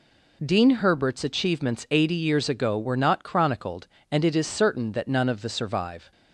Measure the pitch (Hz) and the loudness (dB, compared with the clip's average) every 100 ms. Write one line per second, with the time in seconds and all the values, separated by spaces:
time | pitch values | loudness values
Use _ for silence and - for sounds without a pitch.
0 | _ _ _ _ 143 190 247 240 196 156 | _ _ _ _ 0 6 6 6 2 2
1 | 131 - 143 - 190 165 131 113 - 156 | 0 -2 -4 -2 -2 0 -2 -4 0 2
2 | 156 175 156 151 143 120 117 107 117 127 | 2 0 0 0 0 -2 0 -2 -2 0
3 | 139 185 - 185 156 120 98 87 - _ | 0 0 -2 0 0 0 -6 -10 -16 _
4 | _ 147 165 156 151 - 214 - 113 104 | _ 0 2 0 -2 0 0 0 -6 -6
5 | - 131 127 113 110 - 107 104 87 85 | -2 0 0 -2 -6 -6 -4 -4 -6 -12
6 | - _ _ | -20 _ _